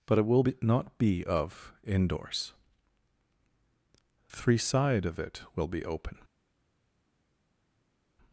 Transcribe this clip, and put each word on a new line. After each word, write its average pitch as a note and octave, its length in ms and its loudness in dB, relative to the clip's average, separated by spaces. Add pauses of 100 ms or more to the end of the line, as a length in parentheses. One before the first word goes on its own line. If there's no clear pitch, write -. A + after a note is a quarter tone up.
But A2+ 120 2
it G#2+ 80 4
will B2 180 4
be, C3+ 220 2
not A#2 380 0
be F#2+ 260 2
of, E2+ 480 -4 (100)
indoors. F#2 720 -2 (1800)
Three - 280 2
side B2+ 480 0
of E2 140 -6
it - 240 -10 (120)
will D#2+ 120 -2
be E2+ 180 -6
open. - 340 -8 (2250)